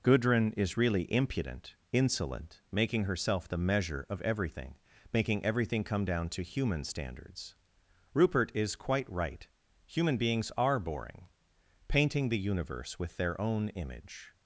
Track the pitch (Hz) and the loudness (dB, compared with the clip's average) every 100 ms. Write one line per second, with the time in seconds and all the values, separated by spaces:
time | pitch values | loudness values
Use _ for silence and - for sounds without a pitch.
0 | - 131 120 120 110 107 95 - 120 98 | 8 6 6 4 4 2 0 2 2 2
1 | 85 120 135 - 69 62 - - _ 123 | 2 2 2 -2 -4 -8 -14 -20 _ 2
2 | 131 - 71 64 78 - _ 98 113 113 | 2 0 -4 -6 -10 -18 _ -2 0 0
3 | 98 90 - 95 - 85 90 101 85 69 | -2 -2 0 -2 -2 -2 2 2 0 -6
4 | 69 98 - 107 85 - 65 - _ - | -6 -4 -2 -2 -4 -6 -12 -16 _ -20
5 | - 117 110 104 107 113 110 113 101 104 | -4 -2 0 0 0 0 0 -2 0 -2
6 | 92 85 85 - 87 135 127 82 67 - | 0 0 -2 -6 -6 -2 0 -2 -4 -8
7 | 67 64 - - - _ _ _ _ _ | -8 -10 -14 -16 -16 _ _ _ _ _
8 | _ 131 180 135 113 107 104 - - 135 | _ 2 4 4 0 0 -2 -4 -2 -2
9 | - 87 80 - - _ _ _ _ - | -2 -2 -2 -4 -18 _ _ _ _ 0
10 | 170 123 117 113 107 - 131 135 82 73 | 2 2 2 0 -2 0 2 2 -2 -6
11 | 55 - 92 _ _ _ _ _ - 139 | -8 -14 -20 _ _ _ _ _ 2 4
12 | 147 143 131 110 98 92 76 64 - - | 4 2 0 0 0 0 -2 -6 -8 -6
13 | 85 - 90 - 107 110 107 95 71 60 | -6 0 -2 0 -2 0 -2 -4 -8 -10
14 | - - - _ | -14 -18 -18 _